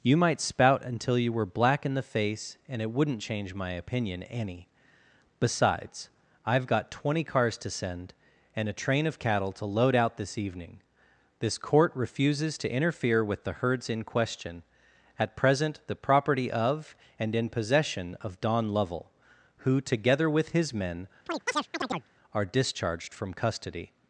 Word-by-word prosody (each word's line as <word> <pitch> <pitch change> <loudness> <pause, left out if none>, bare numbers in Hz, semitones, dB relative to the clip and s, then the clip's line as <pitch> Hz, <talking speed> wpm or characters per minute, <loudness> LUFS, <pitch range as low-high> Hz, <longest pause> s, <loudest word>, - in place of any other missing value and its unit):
You 130 +5 +6
might 170 -3 +4
spout 130 +1 +5
until 125 0 -1
you 120 -1 +2
were 115 -2 0
black 120 +10 +3
in 140 - 0
the 135 - 0
face 110 -2 -3
and 125 -5 -6
it 110 0 -3
wouldn't 140 -3 +1
change 105 -4 -5
my 95 -2 -5
opinion 90 0 -4
any; 95 -7 -8 0.7
besides - - +1 0.3
I've 130 0 +2
got 115 -4 +1
twenty 150 +2 -1
cars 120 -5 +2
to - - -7
send 90 -2 -7 0.4
and 110 -1 -1
a 105 - -3
train 135 +6 +1
of 160 -4 -2
cattle 100 -4 +1
to 95 - -9
load 120 +6 +3
out 115 -2 +3
this 105 +1 -6
evening. 90 -5 -8 0.6
This - - -1
court 155 +3 +5
refuses 145 +5 0
to 120 - -3
interfere 130 -7 +3
with 100 -2 -3
the - - -4
herds 125 0 -1
in 110 -1 -3
question, 115 -8 -3 0.6
at - - -1
present 145 +3 +3
the - - -5
property 140 -2 +3
of 140 +6 -1 0.2
and 110 0 -1
in 115 0 0
possession 115 - +1
of 95 -5 -9
Don 115 0 +1
Lovell, 100 -4 -2 0.5
who, 130 +1 +3
together 135 +4 +3
with 155 +1 +1
his 165 -5 +2
men, 90 -3 -5 1.2
are 105 -1 0
discharged 95 - -1
from - - -7
custody. - - -4
115 Hz, 160 wpm, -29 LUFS, 105-135 Hz, 1.2 s, You